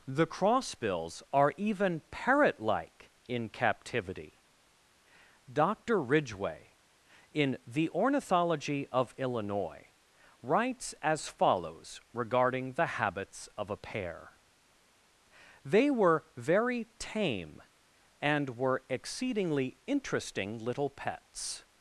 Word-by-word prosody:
The 135 +5 +3
Crossbills 190 - 0
are 140 +1 +6
even 200 -6 0
parrot 270 - +4
like 110 - -3 0.2
in 115 -3 -4
captivity. - - -3 1.1
Doctor 200 - +2
Ridgway, 130 -8 -1 0.6
in 140 -4 +2
the 155 +7 0
"Ornithology 175 - +2
of 125 -2 0
Illinois," 110 -6 -4 0.6
writes 225 - +1
as 155 -1 +1
follows - - 0
regarding 125 +2 +1
the 165 +3 0
habits - - -3
of - - -6
a - - -4
pair: - - -8 1.3
"They 215 - +6
were 170 - +5
very 220 - +2
tame, 115 - -3 0.6
and 145 -3 +1
were 130 +1 0
exceedingly 160 - -2
interesting 120 - -2
little 125 +5 -2
pets. - - -7
145 Hz, 95 wpm, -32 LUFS, 125-200 Hz, 1.3 s, are